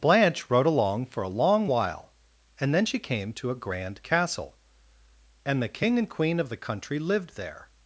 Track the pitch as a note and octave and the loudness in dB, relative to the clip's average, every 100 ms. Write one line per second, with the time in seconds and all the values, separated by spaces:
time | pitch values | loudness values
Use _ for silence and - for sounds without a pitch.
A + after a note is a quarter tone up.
0 | D3 G#3 F#3+ - - B2 C#3+ D3 G2+ G#2 | 6 6 6 2 2 4 4 4 2 0
1 | B2+ - F#2+ G2 D#3+ G#3+ G3+ A#2+ F#2+ D2+ | -4 -6 -4 0 2 4 2 2 0 -4
2 | - _ _ _ _ - C#3 D#3+ A3 B3 | -14 _ _ _ _ -4 0 2 2 -2
3 | - A#2 G2 A2 B2 B2+ G2+ F#2 F#2 G2+ | -4 -4 -4 -6 -6 -6 -6 -6 -6 -10
4 | - E3 F3 - D#2 _ _ _ _ _ | -2 0 0 -4 -10 _ _ _ _ _
5 | _ _ _ _ C#3 C3+ A#2 - G#3+ A#3+ | _ _ _ _ -2 -2 -2 -2 0 2
6 | G#3+ - D#3 E3+ C#3 A2+ - G#2 - D3 | -2 -2 0 0 -2 -6 -6 -8 -6 -6
7 | D#3+ G#3 F3 - F2+ - - _ | -2 -2 -4 -10 -10 -12 -20 _